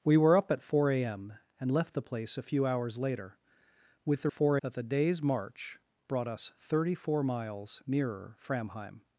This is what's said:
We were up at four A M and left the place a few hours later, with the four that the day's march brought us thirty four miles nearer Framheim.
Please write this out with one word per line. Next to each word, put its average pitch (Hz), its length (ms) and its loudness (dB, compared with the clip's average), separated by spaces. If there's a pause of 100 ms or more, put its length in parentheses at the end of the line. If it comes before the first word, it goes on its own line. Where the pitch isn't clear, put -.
We 151 140 6
were 156 180 8
up 196 160 2
at 135 120 -2
four 147 260 2
A 131 140 2
M 104 300 -6 (260)
and 131 120 0
left 160 220 0
the - 80 -2
place 113 360 -6
a 123 60 -8
few 139 220 0
hours 120 320 -2
later, 120 400 -4 (680)
with 147 200 0
the 147 80 0
four 147 300 2
that 127 120 -8
the 127 80 -6
day's 147 400 0
march 123 560 -4 (300)
brought 120 200 -2
us 113 320 -10
thirty 165 360 0
four 151 260 -2
miles 110 640 -4
nearer 113 580 -4
Framheim. 107 580 -8 (160)